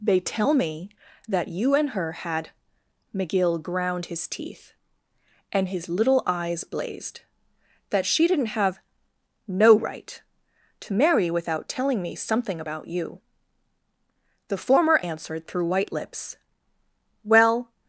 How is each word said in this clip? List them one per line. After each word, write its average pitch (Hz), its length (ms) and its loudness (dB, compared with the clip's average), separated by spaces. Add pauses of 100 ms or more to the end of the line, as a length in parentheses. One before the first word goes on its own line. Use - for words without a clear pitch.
"They 196 180 2
tell 220 340 0
me 170 360 -2 (380)
that 196 220 -2
you 226 260 0
and 294 140 2
her 175 240 -4
had" 165 380 -6 (640)
McGill 175 460 0
ground 180 440 -4
his - 240 -10
teeth, - 420 -12 (800)
and 190 160 0
his 180 220 -6
little 226 360 2
eyes 175 380 -4
blazed - 600 -10 (680)
"that 190 160 0
she - 200 2
didn't 294 300 0
have 196 240 0 (680)
no 208 320 8
right - 440 -8 (580)
to - 140 -8
marry 233 360 4
without 165 380 -2
telling 254 340 -2
me 175 140 -6
something 220 460 -2
about 156 260 -8
you." 170 360 -6 (1300)
The 190 80 -2
former 311 440 4
answered 160 460 -8
through 175 220 -2
white 190 240 0
lips: - 420 -8 (880)
"Well? 226 480 4 (180)